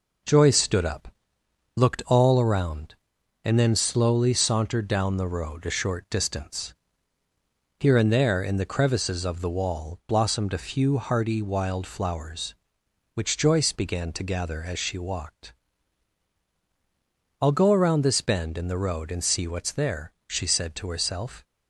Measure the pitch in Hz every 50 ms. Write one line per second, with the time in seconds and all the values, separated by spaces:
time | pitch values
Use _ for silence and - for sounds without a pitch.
0 | _ _ _ _ _ - 147 147 147 147 - - - - - 95 85 78 - -
1 | _ - _ _ _ _ _ _ _ _ _ _ _ _ _ 110 127 120 - -
2 | - - 127 123 127 131 131 127 120 113 104 95 90 85 78 76 78 - - _
3 | _ _ _ _ _ _ _ _ _ 113 113 117 117 113 110 - - - - 120
4 | 117 117 120 120 120 127 120 - - - 117 110 110 107 - 117 107 98 107 98
5 | 95 95 98 95 92 87 90 85 80 78 78 85 - 87 - - - 101 90 87
6 | - _ - 101 - - - 78 73 - - - - - - _ _ _ _ _
7 | _ _ _ _ _ _ _ _ _ _ _ _ _ _ _ _ - 143 131 120
8 | 110 107 110 127 139 120 98 90 98 98 98 95 92 - - - 139 135 127 107
9 | - - 92 87 87 90 85 87 90 87 85 95 95 92 85 80 80 80 90 -
10 | _ - 110 107 113 107 - - 104 95 92 92 - - - 139 135 139 143 127
11 | - - 123 117 110 110 110 110 104 98 95 95 95 95 92 92 92 - - -
12 | 98 87 87 82 78 80 80 - - - - _ _ _ _ _ _ _ _ _
13 | _ _ _ - 110 - - - - 151 160 160 143 - - - 101 - 90 87
14 | 85 85 - - 95 92 95 90 90 82 82 78 82 87 90 - - - - 92
15 | 87 92 95 87 78 - _ _ - - _ _ _ _ _ _ _ _ _ _
16 | _ _ _ _ _ _ _ _ _ _ _ _ _ _ _ _ _ _ _ _
17 | _ _ _ _ _ _ _ _ 139 143 143 - 185 202 208 190 180 170 160 151
18 | 135 139 127 - - - 107 87 82 80 82 85 87 90 90 92 98 95 87 80
19 | 78 78 90 87 - - - - 87 82 85 87 - - - - 147 135 95 76
20 | 76 - _ _ _ - - - - - - - 90 87 - - - 90 82 82
21 | - - 95 87 110 127 - - _ _ _ _ _